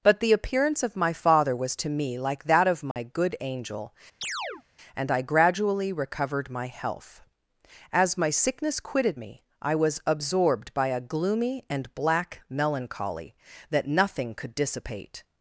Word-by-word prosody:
But 210 +1 +7
the 230 0 +2
appearance 270 +8 +3
of 235 -4 -2
my 170 -3 +2
father 155 -5 +5
was 130 +1 -2
to 155 - -2
me 145 -4 -3
like 135 +2 -4
that 165 +3 +6
of 175 -4 +1
my 130 -4 -6
good 170 +10 -1
angel, 120 -5 -7 1.0
and 135 +1 -3
I 125 - +2
gradually 195 +7 +3
recovered 140 -3 -3
my 125 0 -5
health. 125 - -8 0.7
As 180 0 +4
my 160 -3 +2
sickness 260 - +1
quitted 225 - 0
me, 110 -4 -14 0.2
I 150 +2 0
was 155 0 +1
absorbed 155 +4 +1
by 135 -1 +1
a 125 -1 -2
gloomy 215 - -1
and 135 -3 -5
black 160 +5 0
melancholy, 140 -2 -3 0.3
that - - +1
nothing 145 - +1
could 120 -1 -10
dissipate. 145 0 -5
150 Hz, 150 wpm, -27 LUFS, 130-185 Hz, 1.0 s, But